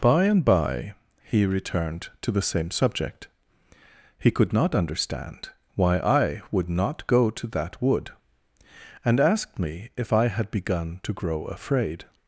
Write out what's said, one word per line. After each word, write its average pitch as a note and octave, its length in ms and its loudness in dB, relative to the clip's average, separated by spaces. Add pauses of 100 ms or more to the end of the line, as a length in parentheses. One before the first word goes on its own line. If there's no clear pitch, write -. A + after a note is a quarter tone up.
By D3+ 240 4
and G3+ 180 4
by E2+ 520 2 (300)
he G#2 200 2
returned F2 680 -2 (100)
to - 100 -2
the G2 100 0
same E2+ 300 -2
subject: - 560 -2 (880)
he - 140 4
could G#2 220 0
not C#3 200 2
understand D#2+ 760 -4 (260)
why F2+ 240 2
I G#2 420 0 (120)
would F2 160 0
not F#2 400 -2
go B2 220 4
to - 180 -10
that E2+ 340 -6
wood, C3 280 0 (960)
and A#2+ 140 4
asked F3+ 400 0
me E2+ 380 -4
if - 160 -2
I A2+ 160 4
had G2+ 240 -4
begun F2 500 -2
to G#2 100 -6
grow D#2+ 340 -4
afraid. F#2+ 580 -4 (220)